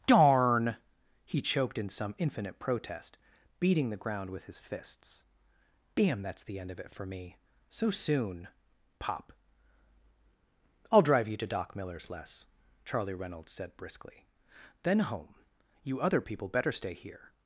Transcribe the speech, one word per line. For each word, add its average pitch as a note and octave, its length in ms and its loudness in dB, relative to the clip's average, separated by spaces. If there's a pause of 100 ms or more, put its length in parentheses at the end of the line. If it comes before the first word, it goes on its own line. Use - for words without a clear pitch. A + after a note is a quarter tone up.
"Darn!" B2+ 680 8 (480)
he C#3+ 160 -2
choked - 360 -2
in G#2 100 -2
some G2+ 300 -6
infinite B2 400 -4
protest, - 640 -6 (400)
beating E3 320 2
the G#2 100 -6
ground G2 300 -4
with F#2 140 -8
his G2 120 -14
fists. - 680 -12 (680)
"Damn C#3+ 300 2
that's F#2+ 200 -8
the G2 140 -10
end F#2 140 -8
of F2+ 80 -10
it - 100 -12
for - 160 -10
me! F#2 320 -10 (320)
So A3+ 220 -2
soon... G#2 560 -2 (500)
Pop..." - 340 -6 (1600)
"I'll G#3+ 120 10
drive C3 240 4
you G#2+ 100 -4
to G#2+ 100 -4
Doc F#2 280 -6
Miller's, F2+ 340 -8
Les," - 380 -10 (360)
Charlie G2 300 -4
Reynolds F2+ 380 -10
said - 260 -10
briskly. - 480 -14 (560)
"Then G3+ 200 2
home. F#2+ 340 -4 (480)
You C3 180 -4
other C#3 200 2
people G#2 260 -8
better B2+ 240 0
stay F#2 240 -6
here..." - 360 -18 (140)